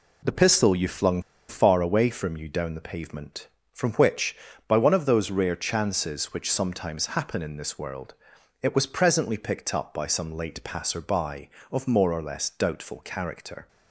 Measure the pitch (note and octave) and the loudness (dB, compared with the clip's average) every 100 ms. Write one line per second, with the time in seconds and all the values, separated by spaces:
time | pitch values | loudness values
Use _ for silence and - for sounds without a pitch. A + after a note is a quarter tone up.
0 | _ _ - - F3+ - A2+ F2+ F2+ - | _ _ -4 4 6 8 6 4 0 2
1 | F#2+ F2+ - _ - - G#2+ F2+ F2 G#2 | 2 2 -6 _ -20 4 6 6 4 2
2 | B2 - F#2 D#2+ D#2 E2+ E2+ D#2+ - F2+ | 2 0 -6 -6 -6 -4 -4 -6 -8 -10
3 | D#2+ D2+ C#2+ - - _ _ - B2 G#2+ | -8 -10 -12 -16 -18 _ _ -6 -4 4
4 | C3+ - - - - - _ A2 B2+ B2+ | 4 4 -6 -8 -20 -20 _ 4 6 4
5 | C#3 A#2 F#2+ F#2+ F#2 F2 - A2+ G#2 F#2+ | 4 2 2 0 0 0 -2 -2 0 -2
6 | E2 D2 - F2 - - F#2 F2 E2+ D#2 | -4 -6 -6 -6 -4 -2 -2 -4 -8 -6
7 | - - C#3+ G2 D#2 D2 D2 - C#2+ C2 | -4 -4 -4 -6 -6 -8 -10 -8 -10 -10
8 | - - _ _ _ _ C3 C3+ - - | -14 -20 _ _ _ _ 0 0 -2 2
9 | F3+ E3 G#2+ G#2+ - F#2+ - E2 - D2+ | 4 4 -2 -4 -4 -4 -2 -4 -4 -6
10 | D2+ - D#2+ D#2+ E2 - - D#2+ - F2 | -4 -4 -4 -6 -8 -8 -10 -8 -6 -6
11 | D#2 F#2+ D2+ C#2+ C#2 - - C3+ C3 A2 | -2 -2 -2 -8 -14 -20 -6 -4 2 4
12 | F2+ E2 D2+ C#2 - _ F#2 D2+ - C2+ | 4 2 -4 -6 -8 _ -2 -2 -12 -14
13 | - F#2+ F2 - - - - _ _ | -10 -8 -6 -8 -16 -16 -18 _ _